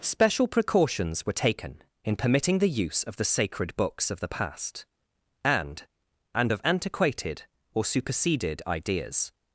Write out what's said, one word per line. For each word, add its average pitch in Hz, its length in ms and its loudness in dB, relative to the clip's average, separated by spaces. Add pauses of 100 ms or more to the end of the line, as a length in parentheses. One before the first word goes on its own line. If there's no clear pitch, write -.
Special - 460 2
precautions 143 800 2
were 104 60 -2
taken 78 500 -2 (200)
in 107 120 0
permitting 139 420 2
the 190 120 4
use 104 340 -2
of - 140 -8
the 107 80 0
sacred - 520 -2
books - 320 0
of - 100 -4
the 90 80 -4
past, - 600 -8 (580)
and 82 380 0 (500)
and 117 200 2
of 104 120 0
antiquated 165 840 -2 (280)
or 110 100 0
superseded 123 840 0
ideas. 82 680 -2 (220)